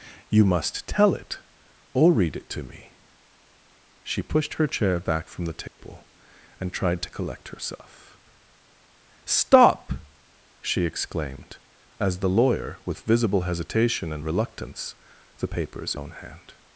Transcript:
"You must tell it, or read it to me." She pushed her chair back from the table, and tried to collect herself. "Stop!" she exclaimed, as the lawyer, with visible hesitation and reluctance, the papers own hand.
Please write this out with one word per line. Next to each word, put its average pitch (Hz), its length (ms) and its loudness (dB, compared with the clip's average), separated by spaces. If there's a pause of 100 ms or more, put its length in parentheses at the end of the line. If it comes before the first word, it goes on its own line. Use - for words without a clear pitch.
(280)
"You 107 160 6
must - 420 0
tell 208 260 4
it, - 260 -10 (540)
or 156 180 6
read 92 240 4
it - 160 -10
to - 120 -6
me." - 340 -18 (1040)
She - 220 -6
pushed - 320 -2
her 156 100 2
chair 95 340 0
back 80 280 -4
from - 180 -6
the 80 160 -6
table, - 460 -16 (520)
and 92 140 -4
tried 90 300 0
to - 80 -10
collect - 380 -8
herself. - 680 -14 (1080)
"Stop!" - 680 6 (680)
she - 260 -2
exclaimed, 76 760 -6 (400)
as 95 180 0
the 95 120 0
lawyer, 92 540 2
with - 220 -6
visible 110 360 2
hesitation 87 680 -2
and 76 140 -6
reluctance, 80 720 -6 (420)
the - 100 -4
papers - 460 -6
own 73 180 -8
hand. - 420 -18 (220)